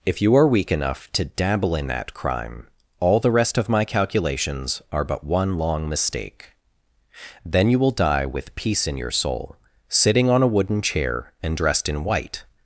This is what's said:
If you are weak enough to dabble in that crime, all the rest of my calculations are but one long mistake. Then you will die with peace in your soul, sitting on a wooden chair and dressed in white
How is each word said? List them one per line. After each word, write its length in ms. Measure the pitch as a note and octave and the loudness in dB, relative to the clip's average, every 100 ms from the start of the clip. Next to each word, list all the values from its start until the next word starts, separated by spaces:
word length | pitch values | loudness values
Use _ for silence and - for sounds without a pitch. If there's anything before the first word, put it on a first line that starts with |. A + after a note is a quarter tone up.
If 160 | - - | -4 0
you 140 | G#2 | 4
are 120 | C3 D3+ | 6 6
weak 240 | A2+ F2+ | 4 2
enough 400 | D#2 C#2 C2+ - | -2 -2 -6 -4
to 120 | - | -4
dabble 500 | D#2 - F#2 G#2 F#2 | -4 -2 0 0 0
in 100 | D#2+ C#2 | -2 -2
that 280 | B1 G1+ | -6 -8
crime, 520 | - C#2 B1 A1+ A#1 - _ _ _ | -6 -4 -4 -6 -12 -18 _ _ _
all 200 | F2+ A2 | 2 4
the 120 | B2 | 4
rest 260 | A#2 A#2 - | 2 2 0
of 120 | A2 | 0
my 160 | A2 | 0
calculations 960 | G#2+ A2 G2 G#2+ D#2+ C2+ - C#2 C2 - _ | 2 0 0 0 0 -2 -4 -4 -6 -8 _
are 120 | D2 | -4
but 200 | C#2 C#2 | -4 -6
one 360 | D2 F2+ F#2+ F2+ | -2 0 0 0
long 280 | D#2+ D#2 D#2 | -2 -2 -2
mistake. 680 | D#2 - B1+ G1+ _ - _ _ _ _ _ _ - - - | -4 -4 -6 -10 _ -20 _ _ _ _ _ _ -20 -20 -16
Then 240 | E2+ F2+ G#2 | -2 2 4
you 80 | B2+ | 4
will 140 | C3+ | 2
die 340 | A#2+ E2 C#2 | 2 2 2
with 300 | C#2 C2+ - | -2 -6 -8
peace 320 | - A2 G#2 - | -6 -4 -2 -2
in 100 | C#2 | -4
your 140 | A#1+ | -4
soul, 460 | - - B1 - - _ _ _ | -4 -2 -4 -8 -16 _ _ _
sitting 380 | - - A2 B2 | 2 4 4 4
on 140 | B2 | 4
a 60 | C3 | 4
wooden 340 | G#2 F#2+ G#2 | 2 2 0
chair 520 | - E2 C2 A#1+ - _ | 0 -2 -2 -4 -8 _
and 120 | D#2+ | -4
dressed 320 | D#2+ D#2 D2 - | 0 2 0 -2
in 160 | D2 | -4
white 420 | E2 G2+ - - - _ | -2 -2 -4 -14 -16 _